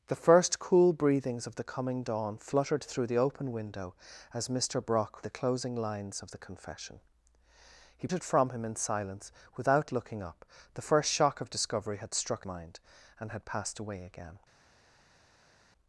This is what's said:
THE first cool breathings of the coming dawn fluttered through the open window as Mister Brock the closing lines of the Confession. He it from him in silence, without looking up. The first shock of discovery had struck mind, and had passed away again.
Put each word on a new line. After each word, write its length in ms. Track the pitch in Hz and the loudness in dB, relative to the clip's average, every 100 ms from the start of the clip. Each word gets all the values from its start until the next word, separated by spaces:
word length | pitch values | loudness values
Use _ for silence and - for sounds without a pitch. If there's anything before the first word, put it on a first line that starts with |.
| - | -4
THE 80 | |
first 440 | 139 - 175 175 - | 2 8 8 8 -4
cool 320 | - 180 180 | 4 8 8
breathings 560 | 156 147 139 131 120 117 | 6 4 4 0 -4 -6
of 80 | |
the 80 | 113 | -8
coming 400 | - - 127 127 | -6 -4 -2 -2
dawn 340 | 123 110 107 107 | -2 -2 -2 -6
fluttered 460 | - 139 139 147 | 0 0 2 -2
through 240 | - - 120 | -2 -4 2
the 120 | 120 | 4
open 320 | 139 - 135 | 2 0 -6
window 440 | 117 107 101 90 - - - - | -4 -6 -8 -10 -10 -20 -20 -10
as 160 | 120 113 | -6 -2
Mister 320 | 127 - 131 | -2 0 -2
Brock 420 | - 113 104 - | 2 2 2 -6
the 80 | 104 | -12
closing 440 | - 127 127 127 | -2 -2 0 -2
lines 460 | 120 110 104 101 - | -4 -4 -4 -6 -10
of 100 | 92 | -12
the 60 | - | -14
Confession. 640 | - 90 - 73 - - _ _ _ _ _ _ - - - _ | -14 -14 -12 -12 -14 -16 _ _ _ _ _ _ -20 -20 -20 _
He 100 | - | -6
it 120 | 180 | -4
from 260 | - 156 127 | 2 2 2
him 140 | 123 | -2
in 120 | 113 107 | -8 -6
silence, 560 | - 104 98 98 - - - - | -4 -4 -4 -10 -16 -20 -16 -2
without 360 | 127 143 147 | 4 4 4
looking 300 | 123 - 110 | -4 -4 -10
up. 240 | 90 - - - - | -10 -12 -20 -20 -16
The 80 | - | -14
first 280 | - 151 - | 2 2 4
shock 300 | - 147 - | 2 2 2
of 100 | 123 | -8
discovery 480 | 110 - 110 110 104 | -6 -2 -4 -4 -8
had 160 | 110 | -6
struck 320 | - - 117 | -6 -4 -6
mind, 360 | 98 90 82 - _ - - - | -6 -10 -12 -18 _ -20 -20 -14
and 120 | 110 | -10
had 140 | 107 - | -10 -6
passed 340 | 110 95 - | -6 -6 -10
away 240 | 104 98 | -10 -10
again. 360 | 90 - 85 95 _ _ _ _ _ _ _ _ _ _ _ _ _ _ | -12 -14 -16 -16 _ _ _ _ _ _ _ _ _ _ _ _ _ _